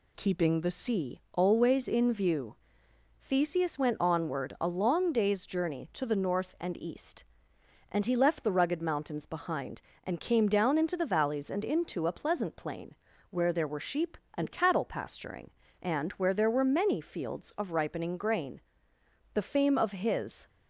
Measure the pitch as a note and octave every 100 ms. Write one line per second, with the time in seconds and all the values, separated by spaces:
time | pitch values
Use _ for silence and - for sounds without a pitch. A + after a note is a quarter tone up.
0 | _ - G3+ F3+ E3 E3 F3 - - A3
1 | C3 - _ - F#3 A3+ A#3+ C4 B3+ A#3
2 | A#3+ G#3 F#3 D#3 A2+ - _ _ _ _
3 | _ _ - C4+ D4 F4+ F4+ - B3+ -
4 | F3+ E3+ D#3+ C3+ C3 - F3 F3 G#3+ E4
5 | F#4 B3+ G3+ G3 - F3+ F3 C3+ E3 -
6 | A#3 G#3 F#3 F3+ F#3+ - F3+ E3+ E3+ -
7 | - - - _ _ _ _ - _ G#3
8 | G#3 B3 C4+ - A3+ F#3 F3 E3+ E3 D3+
9 | D3+ D3+ - D#3+ - D#3 C3+ - _ -
10 | - F3 - A#3 G#3+ G#3 A3+ D#4 D#4+ E4+
11 | D4 F3 D3 D3 D3 G#3 - D#4+ E4+ -
12 | D#3+ - D4 E4+ F3+ - D#3+ - - -
13 | _ _ _ F3 F3 E3+ D3+ D3 - C#4
14 | E4+ - _ - A3+ - F4+ B3+ B2 -
15 | - - - - - _ _ _ F3+ D3+
16 | D#3+ - F#3 F#3+ A3 A#3+ C4+ C#4+ G#4 F3+
17 | - F3 B2 D3 - - G3 E3 D3+ E3
18 | E3+ F3 G#3 G#3+ C#3 - _ _ _ _
19 | _ _ _ A3 - C#4+ C#4+ C#4 G3+ F#3
20 | G#3+ D#3+ G#2+ - - _